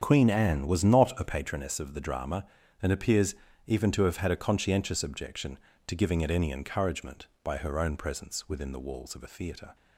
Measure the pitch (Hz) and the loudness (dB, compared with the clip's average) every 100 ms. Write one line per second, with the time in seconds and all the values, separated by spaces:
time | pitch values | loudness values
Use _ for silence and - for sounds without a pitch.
0 | - 147 117 104 107 73 71 87 98 127 | 6 6 6 4 2 2 0 4 6 8
1 | 123 - 85 78 73 76 69 - 71 71 | 6 2 -6 -4 -4 -8 -8 -8 -8 -6
2 | 71 64 67 90 - _ _ _ 92 95 | -6 -6 -4 -6 -8 _ _ _ 0 2
3 | - 107 98 - - _ - 110 104 101 | 4 4 4 -2 -20 _ -2 2 2 4
4 | 95 82 92 87 - 101 - 95 92 92 | 2 2 0 0 0 0 2 0 0 -6
5 | 73 71 - - 71 67 _ _ - 87 | -6 -8 -12 -10 -12 -12 _ _ -10 -2
6 | 95 85 78 85 80 65 - - 95 80 | 2 2 2 2 0 -2 -6 -2 -2 -2
7 | 65 65 - _ - 71 76 73 82 73 | -10 -16 -20 _ -8 -6 -4 -2 -2 -2
8 | 76 69 - - - 69 69 65 67 64 | -6 -8 -10 -12 -8 -8 -6 -8 -10 -10
9 | - - - - 87 - - - _ | -12 -16 -16 -10 -10 -10 -18 -20 _